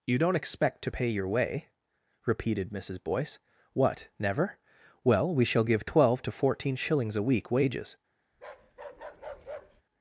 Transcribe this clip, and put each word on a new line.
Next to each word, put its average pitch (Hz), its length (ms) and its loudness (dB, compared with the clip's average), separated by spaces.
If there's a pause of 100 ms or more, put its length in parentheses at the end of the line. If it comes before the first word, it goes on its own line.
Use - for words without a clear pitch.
"You 123 100 2
don't 170 180 2
expect - 460 -2
to 117 100 -4
pay 120 200 -2
your 98 180 -2
way?" 113 400 -2 (580)
repeated 110 460 0
Missus 95 280 -8
Boyce. 104 380 -2 (360)
"What, - 340 0 (100)
never?" 113 400 -2 (460)
"Well, 123 320 4
we 127 80 4
shall 113 220 2
give 110 200 2
twelve 127 360 4
to 117 100 -4
fourteen 131 460 -2
shillings 117 400 -2
a 101 60 0
week 120 280 2
wages. 120 460 -2 (2000)